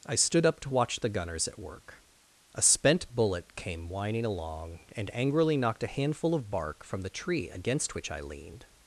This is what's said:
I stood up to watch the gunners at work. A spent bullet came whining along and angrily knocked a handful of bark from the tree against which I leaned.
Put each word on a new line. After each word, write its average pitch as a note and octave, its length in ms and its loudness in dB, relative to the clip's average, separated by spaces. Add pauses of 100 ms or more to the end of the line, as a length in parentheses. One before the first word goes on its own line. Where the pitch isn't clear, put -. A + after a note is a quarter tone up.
I C#3 80 -2
stood E3 320 4
up D#3+ 140 2
to C#3+ 80 -10
watch B2+ 320 2
the A#2+ 80 0
gunners E2+ 380 -2
at - 120 -12
work. - 420 -14 (540)
A - 60 -2
spent - 520 6
bullet G2+ 420 0
came E2+ 320 -6
whining G#2 380 -2
along E2 540 -6 (140)
and G#2 180 -6
angrily D3 460 2
knocked A#2+ 260 0
a A2+ 40 -4
handful D3+ 460 0
of C3 160 -2
bark D#2+ 360 -4
from G2 160 -6
the F#2 80 -6
tree D3 400 -4
against A#2 480 -2
which - 160 -8
I D2+ 80 -6
leaned. D2 480 -14 (180)